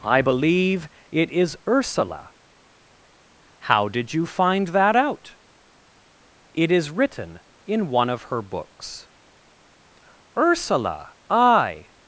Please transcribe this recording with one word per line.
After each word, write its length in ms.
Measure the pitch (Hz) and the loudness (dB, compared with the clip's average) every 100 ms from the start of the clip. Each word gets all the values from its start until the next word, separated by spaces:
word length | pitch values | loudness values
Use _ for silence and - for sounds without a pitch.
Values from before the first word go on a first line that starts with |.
"I 200 | 104 131 | 4 2
believe 640 | 135 127 156 180 185 190 151 - - | 4 2 2 2 2 -2 -6 -20 -6
it 180 | 156 160 | -2 0
is 280 | 170 175 - - | 0 -2 -2 -2
Ursula." 640 | 262 247 - 95 76 - _ _ _ _ _ _ _ _ _ _ _ _ _ - | 0 0 -4 -4 -6 -16 _ _ _ _ _ _ _ _ _ _ _ _ _ 2
"How 220 | 110 104 | 2 2
did 240 | 117 120 | -4 -4
you 120 | 156 | -4
find 440 | 170 - 180 196 190 | -4 0 0 2 0
that 260 | 185 202 | 2 2
out?" 400 | 233 285 156 - - _ _ _ _ _ _ _ _ _ _ _ | 2 0 -4 -14 -20 _ _ _ _ _ _ _ _ _ _ _
"It 180 | - 165 | -2 2
is 200 | 180 147 | 2 0
written 500 | 170 269 - 87 82 _ _ - | -2 -2 -2 -14 -16 _ _ -4
in 220 | 220 175 | -2 0
one 200 | 123 123 | 0 0
of 140 | 123 | -2
her 180 | - 120 | -6 -8
books." 680 | 98 87 76 - - - - _ _ _ _ _ _ _ _ _ - - _ 269 | -6 -10 -10 -16 -18 -16 -20 _ _ _ _ _ _ _ _ _ -20 -20 _ 0
"Ursula!" 760 | 330 339 - 151 98 78 78 - _ | 2 2 0 -2 -2 -6 -14 -20 _
I 600 | 220 247 220 113 78 - _ | 4 6 4 2 -6 -16 _